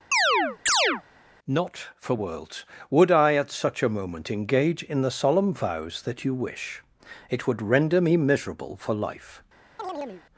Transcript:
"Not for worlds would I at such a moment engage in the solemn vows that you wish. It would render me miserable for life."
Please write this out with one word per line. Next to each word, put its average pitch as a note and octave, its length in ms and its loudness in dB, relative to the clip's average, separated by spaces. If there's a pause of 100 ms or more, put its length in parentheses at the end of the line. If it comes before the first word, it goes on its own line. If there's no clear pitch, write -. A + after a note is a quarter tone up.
(1500)
"Not D#3 480 -2
for B2+ 220 -4
worlds E2 500 -8 (240)
would E3+ 220 6
I D3+ 240 6
at C#3+ 160 0
such - 320 -2
a A#2 60 2
moment F#2+ 420 -6
engage C3 500 0
in C#3 200 -2
the C3 100 0
solemn F#3 420 2
vows E2+ 480 -4
that - 220 -8
you C3 100 0
wish. - 480 -8 (480)
It B2+ 160 -4
would A2+ 160 0
render D3 400 4
me E3+ 140 4
miserable C3+ 600 0
for - 200 -4
life." - 480 -8 (920)